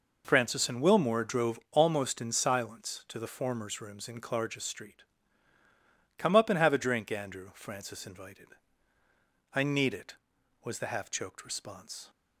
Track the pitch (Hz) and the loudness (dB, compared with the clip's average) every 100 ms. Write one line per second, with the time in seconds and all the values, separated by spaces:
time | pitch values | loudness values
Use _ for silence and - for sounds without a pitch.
0 | _ _ - 139 120 104 - 120 156 214 | _ _ 4 4 4 -2 -2 2 6 6
1 | 127 113 110 127 117 113 _ 151 165 151 | 6 0 0 0 0 -2 _ 6 6 4
2 | 127 - 117 113 143 127 113 113 - - | 0 -4 -4 0 2 2 0 -10 -12 -12
3 | - 117 110 - 127 120 104 - 107 104 | -12 -10 -10 -4 -4 -2 -6 -10 -12 -12
4 | 110 117 - 117 113 110 - - 104 - | -12 -12 -4 -2 -2 -6 -10 -10 -14 -20
5 | - _ _ _ _ _ _ _ _ _ | -20 _ _ _ _ _ _ _ _ _
6 | _ - 160 208 226 185 160 139 127 120 | _ -2 4 6 6 4 4 4 2 0
7 | 101 104 101 92 95 - - 101 - 98 | -2 -6 -6 -12 -14 -14 -12 -10 -10 -12
8 | 110 95 95 101 - - _ _ _ _ | -12 -14 -16 -16 -20 -20 _ _ _ _
9 | _ _ _ _ _ 139 143 143 131 98 | _ _ _ _ _ 0 2 2 2 0
10 | - - _ _ _ _ 120 113 117 117 | -12 -20 _ _ _ _ -10 -6 -4 -4
11 | - - 95 - - - - 92 92 - | -6 -8 -8 -10 -10 -10 -10 -16 -14 -16
12 | - _ _ _ | -16 _ _ _